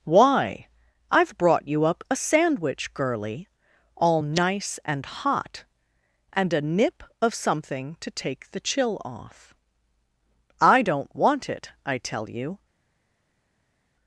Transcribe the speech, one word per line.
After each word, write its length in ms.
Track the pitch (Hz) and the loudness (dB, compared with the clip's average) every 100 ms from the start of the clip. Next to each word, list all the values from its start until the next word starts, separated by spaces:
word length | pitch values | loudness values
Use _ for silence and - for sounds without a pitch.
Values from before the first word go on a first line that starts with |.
"Why, 640 | - 175 269 254 113 - - _ _ _ _ | 6 8 8 6 0 -6 -18 _ _ _ _
I've 260 | 320 349 - | 2 2 2
brought 300 | 175 151 139 | 4 4 2
you 160 | 151 | 0
up 180 | 156 175 - | 0 -2 -4
a 60 | |
sandwich, 800 | 262 - 311 339 254 151 - - | -4 2 2 2 0 -4 -6 -10
girlie, 540 | - 131 117 104 120 196 _ _ _ _ | -4 -4 -2 -6 -8 -14 _ _ _ _
all 260 | - 170 160 | 0 2 2
nice 600 | 147 160 180 202 - - | 0 0 0 -2 -8 -10
and 200 | - 139 | -6 -6
hot, 600 | - - 277 254 - - - _ _ _ _ _ _ | -6 -6 -2 -2 -4 -16 -20 _ _ _ _ _ _
and 200 | - 185 | -2 0
a 80 | 156 | 0
nip 420 | 147 175 277 _ - _ | 0 0 0 _ -20 _
of 140 | 233 | -2
something 640 | - - 156 - 135 135 170 | 0 -2 -2 -4 -10 -10 -12
to 100 | - | -12
take 400 | - 151 131 - | -8 -8 -8 -12
the 80 | 190 | -10
chill 420 | - - 240 196 | -6 -2 -2 -4
off." 520 | - 120 - - - _ _ _ _ _ _ _ _ _ _ _ | -10 -14 -16 -20 -20 _ _ _ _ _ _ _ _ _ _ _
"I 200 | 165 247 | 4 6
don't 320 | 196 143 - | 4 -2 -4
want 340 | - 202 285 - | 0 2 2 -4
it, 220 | 117 - _ | -10 -10 _
I 120 | - 131 | -6 -6
tell 320 | - 123 110 | -4 -8 -6
you!" 300 | 107 139 196 _ _ _ _ _ _ _ _ _ _ _ _ _ _ | -8 -8 -10 _ _ _ _ _ _ _ _ _ _ _ _ _ _